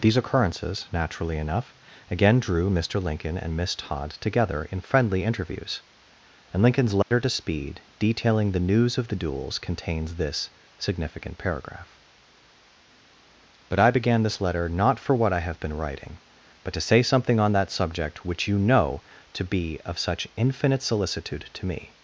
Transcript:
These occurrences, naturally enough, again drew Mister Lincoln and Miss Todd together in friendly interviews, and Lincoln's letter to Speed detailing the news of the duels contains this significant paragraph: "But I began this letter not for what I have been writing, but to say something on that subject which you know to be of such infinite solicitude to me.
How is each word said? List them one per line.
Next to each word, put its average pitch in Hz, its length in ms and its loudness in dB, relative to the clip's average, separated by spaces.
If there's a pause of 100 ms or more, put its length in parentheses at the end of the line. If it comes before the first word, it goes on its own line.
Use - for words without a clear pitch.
These 110 160 6
occurrences, 98 720 0
naturally 82 460 -2
enough, 78 360 -2 (360)
again 101 300 6
drew 90 300 2
Mister 90 300 0
Lincoln 80 380 -4
and 82 180 -4
Miss 85 200 -2
Todd 71 440 -8
together 98 520 0
in 95 100 -4
friendly 101 420 2
interviews, - 580 -4 (720)
and 95 120 2
Lincoln's 123 320 4
letter 110 240 2
to 117 100 -2
Speed 78 520 -6 (180)
detailing 110 520 2
the 92 80 0
news 107 380 2
of 117 120 -4
the 110 60 -2
duels 69 440 -6
contains 82 560 -4
this 78 340 -4 (300)
significant - 580 -6
paragraph: - 640 -8 (1700)
"But 90 80 0
I 110 140 8
began 117 320 4
this 107 180 -2
letter 85 260 0
not 98 300 2
for - 180 0
what 113 180 2
I 87 60 0
have 82 200 -6
been 76 140 -6
writing, 76 460 -8 (440)
but - 100 -8
to 92 80 -4
say 117 220 6
something 123 360 2
on 107 120 4
that 98 180 2
subject 82 560 -4
which 87 220 -4
you 101 100 2
know 98 460 2 (300)
to - 100 -6
be 87 420 -2
of 90 140 -6
such - 300 -4 (100)
infinite 135 440 2
solicitude - 680 -4
to - 140 -8
me. - 280 -6 (100)